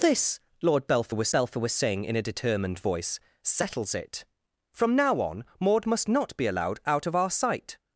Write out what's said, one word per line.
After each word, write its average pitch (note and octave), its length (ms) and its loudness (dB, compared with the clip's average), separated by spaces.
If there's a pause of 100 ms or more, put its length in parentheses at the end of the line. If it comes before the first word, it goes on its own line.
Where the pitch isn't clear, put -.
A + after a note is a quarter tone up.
"This," - 380 2 (240)
Lord D3 240 2
Belpher A#2+ 280 2
was A2 180 0
Belpher B2+ 260 0
was A2+ 160 0
saying G#2 320 0
in A2+ 120 -2
a A2 60 0
determined G2 580 -2
voice, F2 400 -2 (240)
"settles - 500 -2
it. - 300 -8 (480)
From A#3 240 2
now C4+ 240 2
on F2+ 240 -4 (160)
Maud G#3 260 2
must A3+ 220 0
not C#4 280 0
be B2+ 120 0
allowed F#2 360 -2
out D3 220 0
of E3 80 -2
our F3+ 160 2
sight." - 480 -4 (180)